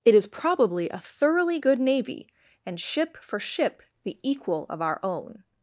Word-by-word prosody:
It 230 Hz, -, +9 dB
is 205 Hz, -2 st, +8 dB
probably 205 Hz, -, +1 dB
a -, -, -8 dB
thoroughly 330 Hz, -, +2 dB
good 270 Hz, -3 st, +4 dB
navy, 260 Hz, -1 st, 0 dB, 0.4 s
and 175 Hz, -2 st, -8 dB
ship 315 Hz, -, -1 dB
for -, -, -6 dB
ship -, -, -2 dB, 0.2 s
the -, -, -6 dB
equal 260 Hz, -, -2 dB
of 165 Hz, -, -7 dB
our 160 Hz, -1 st, -1 dB
own. 200 Hz, +4 st, -6 dB
250 Hz, 170 wpm, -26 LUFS, 180-290 Hz, 0.4 s, It